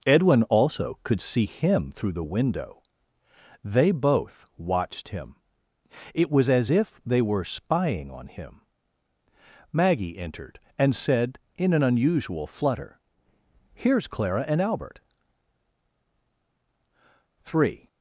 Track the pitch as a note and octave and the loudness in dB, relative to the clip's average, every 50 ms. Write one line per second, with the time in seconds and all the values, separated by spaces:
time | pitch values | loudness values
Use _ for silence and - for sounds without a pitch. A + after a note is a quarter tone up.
0 | _ C3+ C#3 D#3+ F#3 F#3 C#3+ A#2 A2+ - A2+ G#2+ B2 D3+ - - - B1+ - _ | _ 4 4 6 6 6 4 4 4 4 4 2 2 2 0 -4 -6 -6 -6 _
1 | _ - A#2 F#2 - - - B2 G#2+ F#2+ - - - F3 G3+ B2+ D2 C2+ - - | _ -4 -4 -2 -2 -4 -2 -2 -2 -2 -4 -2 0 0 0 0 -2 -6 -8 -6
2 | - G2+ E2+ F2 E2 D2 F2 G#2+ C3+ C3 F#2 D2+ C2+ A#1 - _ _ _ _ _ | -6 -4 -4 -4 -6 -4 -2 -2 -2 0 -2 -4 -8 -10 -16 _ _ _ _ _
3 | _ _ _ _ _ _ _ _ - - - _ - G#2 G2+ B2 D3 F#3+ G3 C3+ | _ _ _ _ _ _ _ _ -20 -20 -20 _ -12 0 2 4 4 4 2 2
4 | A#2 C#3+ C#3+ B2 - - - _ - _ _ - E2+ E2+ F2+ F2+ F2 - - - | 2 2 2 2 0 -4 -14 _ -20 _ _ -12 -4 -2 -2 -2 -2 -4 -10 -18
5 | - - G2 F2+ C#2 C2+ C2 _ _ _ _ _ _ _ _ _ _ _ - - | -14 -10 -10 -10 -10 -12 -18 _ _ _ _ _ _ _ _ _ _ _ -20 -20
6 | - - - D#3 E3+ C#3+ D3 C#3 B2+ B2 B2+ B2+ A#2+ A2 D3+ G3 A3 - _ _ | -20 -10 -2 -2 0 2 4 2 4 4 4 2 2 2 2 0 0 -2 _ _
7 | _ A#2 B2 B2 A#2 G#2 G#2 G2 - - - - _ _ D#3 F3 F#3 D#3+ G#2+ D#2+ | _ 0 0 2 2 2 0 -2 -2 -6 -10 -14 _ _ -2 0 0 -2 -2 -4
8 | C#2 C#2 C2 - - C#3 - - D#2 B1 - - _ _ _ _ _ _ _ _ | -6 -10 -14 -14 -16 -16 -14 -14 -14 -14 -16 -20 _ _ _ _ _ _ _ _
9 | _ _ _ _ _ _ _ _ _ - - - _ _ - D3+ F3+ F#3+ F3 A#2 | _ _ _ _ _ _ _ _ _ -20 -20 -20 _ _ -2 2 2 2 2 0
10 | F#2+ E2+ E2+ F#2 F2 E2 - - C#2 B1+ _ - _ _ _ - C#3 C3+ A#2+ - | -2 -6 -6 -8 -10 -10 -10 -12 -16 -16 _ -20 _ _ _ 0 2 2 2 0
11 | - - C3+ A#2 A#2+ B2 C3 - _ _ _ - F#3 F#3 E3+ D3+ C#3+ B2+ B2 A#2+ | 0 0 2 2 2 -2 -4 -16 _ _ _ -2 0 2 2 2 2 2 2 2
12 | C3 D#3 F3 D3+ - - F2+ D#2 D2+ - - - D3+ C#3 A#2+ D#2 - - - _ | 2 2 0 0 -4 -4 -8 -8 -8 -10 -6 -2 -2 -2 -2 -2 -8 -16 -18 _
13 | _ _ _ _ _ _ _ _ _ _ _ _ _ _ _ - - A#3 C#4 A#3 | _ _ _ _ _ _ _ _ _ _ _ _ _ _ _ -2 0 0 0 0
14 | - - - - G#2+ F#2 F2+ A2 C3+ C#3 D3+ D#3+ F#3+ A3+ A3+ A#2+ - - - - | -2 -6 -6 -4 -4 -2 -2 -4 -2 -2 -2 -2 0 -2 -4 -6 -8 -14 -16 -20
15 | _ _ _ _ _ _ _ _ _ _ _ _ _ _ _ _ _ _ _ _ | _ _ _ _ _ _ _ _ _ _ _ _ _ _ _ _ _ _ _ _
16 | _ _ _ _ _ _ _ _ _ _ _ _ _ _ _ _ _ _ _ _ | _ _ _ _ _ _ _ _ _ _ _ _ _ _ _ _ _ _ _ _
17 | _ _ _ _ _ _ _ _ _ - - D#3+ D3 G2+ - - _ _ _ _ | _ _ _ _ _ _ _ _ _ -4 0 0 0 0 0 -8 _ _ _ _